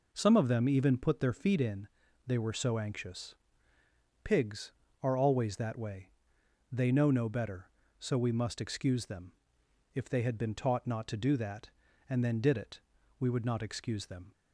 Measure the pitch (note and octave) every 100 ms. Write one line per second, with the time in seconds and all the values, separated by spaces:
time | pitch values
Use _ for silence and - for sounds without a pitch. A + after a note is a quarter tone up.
0 | _ - G3+ A3+ C3 A#2+ B2 C3+ C#3 B2
1 | - D3+ C3 - G3 F#3+ A#2+ G2 G#2 _
2 | _ _ - B2 A2 G#2+ B2+ A2+ G#2+ G2+
3 | F#2 F2+ - - _ _ _ _ _ _
4 | _ _ - G#3 A2 G#2+ - _ _ _
5 | C3+ C3 C#3 B2+ A2 F#2+ A2 A2+ A2 F#2+
6 | - _ _ _ _ _ _ A2+ B2 C3+
7 | D3 B2+ A#2 A#2 A2 F2+ - _ _ _
8 | - C3 B2 A#2 A#2+ - A2 - C#3 B2+
9 | - F#2+ F2+ _ _ _ _ _ _ C3+
10 | - C3 A#2+ A2+ A2+ G#2+ C3+ B2 B2 A2+
11 | - A2 B2 C#3 G#2 G2+ - _ _ _
12 | _ B2+ A#2+ A2+ C3 A#2+ - - _ _
13 | _ _ B2+ A#2+ A2+ A2+ A2 - - G#2+
14 | - F2+ F2+ _ _